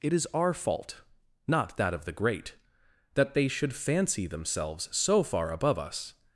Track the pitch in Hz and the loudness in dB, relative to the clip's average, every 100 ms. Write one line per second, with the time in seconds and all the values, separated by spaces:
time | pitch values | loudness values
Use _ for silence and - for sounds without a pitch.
0 | 151 170 - 151 175 175 - 82 - - | 2 2 2 0 0 0 -2 -2 -6 -16
1 | - - _ _ - 156 104 - 95 85 | -20 -20 _ _ 0 0 0 0 0 0
2 | 80 80 110 101 - - _ _ _ _ | -6 -2 0 0 -8 -18 _ _ _ _
3 | _ - - - 135 - 143 123 - 165 | _ 2 2 4 2 0 -2 -2 0 2
4 | 190 - 87 82 80 - 78 80 - - | 2 0 -4 -4 -4 -2 -4 -6 -4 -2
5 | - 208 156 92 80 82 147 90 73 - | 4 4 4 0 0 0 0 0 -4 -8
6 | - - _ | -12 -16 _